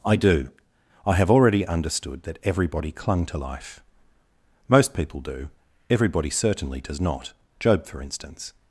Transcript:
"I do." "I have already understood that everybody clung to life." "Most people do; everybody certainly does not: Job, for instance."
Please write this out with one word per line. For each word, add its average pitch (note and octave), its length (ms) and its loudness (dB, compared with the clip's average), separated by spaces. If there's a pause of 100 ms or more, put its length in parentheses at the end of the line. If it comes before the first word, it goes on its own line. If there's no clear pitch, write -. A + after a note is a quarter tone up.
"I G#2+ 100 4
do." F2 340 2 (560)
"I G2 100 2
have F#2+ 160 4
already A2 340 6
understood D#2+ 580 -6
that E2 200 -12
everybody E2 480 -2
clung F2+ 360 -2
to - 100 -10
life." C2+ 460 -12 (840)
"Most C3 260 6
people D2+ 280 -6
do; C2 280 -10 (400)
everybody F#2+ 400 2
certainly C#2+ 520 -4
does D2 200 -8
not: D#2+ 320 -4 (260)
Job, G#2 260 2
for C#2 160 -14
instance." - 520 -14 (160)